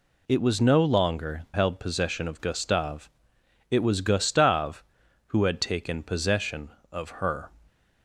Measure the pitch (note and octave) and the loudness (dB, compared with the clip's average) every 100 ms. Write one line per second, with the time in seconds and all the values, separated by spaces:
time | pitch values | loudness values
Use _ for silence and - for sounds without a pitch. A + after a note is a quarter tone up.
0 | _ _ - B2+ A#2+ G#2+ A#2+ D3 D#3+ G#2+ | _ _ -2 2 2 2 4 4 4 2
1 | F2 E2 D#2 D#2+ E2 G#2 F#2+ F2+ F#2+ E2+ | 2 -2 -6 -10 -6 0 0 0 -6 -2
2 | E2+ - E2+ D#2 F2 - - F#2 D2+ D2+ | -2 -2 -8 -4 -6 -6 0 0 0 -10
3 | - _ _ _ _ _ _ B2 A2+ G2 | -16 _ _ _ _ _ _ 0 2 0
4 | F#2+ G2 - - D3 E2 D2+ - _ _ | 2 0 2 4 4 4 -2 -8 _ _
5 | _ _ _ A2 G2 E2+ - F2 - E2 | _ _ _ 2 2 0 -4 -4 -4 -6
6 | - F2 F2 G2+ - D#2 D2 _ _ F2 | -4 -4 0 0 -2 -8 -12 _ _ -10
7 | D#2+ - F#2 C#2+ - - _ _ _ _ | -10 -4 -4 -4 -10 -20 _ _ _ _